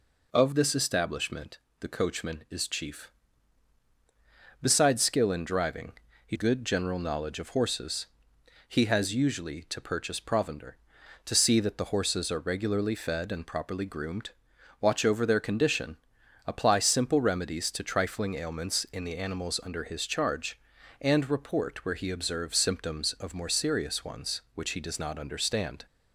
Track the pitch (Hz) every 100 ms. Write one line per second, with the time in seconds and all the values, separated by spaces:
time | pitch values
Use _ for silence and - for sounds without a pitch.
0 | _ _ _ 120 135 143 143 139 - 92
1 | 85 - - 73 76 - _ _ 85 -
2 | 90 - 85 80 - 87 - - - -
3 | - _ _ _ _ _ _ _ _ _
4 | _ _ _ - - - 139 - 147 120
5 | - 147 110 87 82 92 82 - - -
6 | _ - _ 117 110 131 120 92 92 90
7 | 85 76 78 - 82 131 117 - - -
8 | - _ _ _ _ - _ - 110 107
9 | 98 113 139 104 85 76 - - - 85
10 | - 90 - 110 98 76 - - _ -
11 | - - - 107 - 113 104 - - 101
12 | 95 92 85 85 85 92 107 101 104 110
13 | - 82 95 92 80 78 - 92 98 78
14 | 78 95 - _ _ _ - - 104 107
15 | 113 107 117 107 - 107 151 - 60 85
16 | _ _ _ - - - 117 101 - 131
17 | 123 151 117 90 78 80 - - 98 101
18 | 95 - 101 85 92 82 92 - - 92
19 | 90 82 95 92 87 - 90 85 78 82
20 | - - 139 71 - - _ _ - -
21 | 135 151 139 143 - 165 71 - 92 87
22 | 95 90 85 85 85 - - 95 85 78
23 | 80 - 87 90 85 - 151 135 76 -
24 | - - - - _ - 80 90 80 -
25 | 76 76 73 73 - 110 82 64 - _
26 | _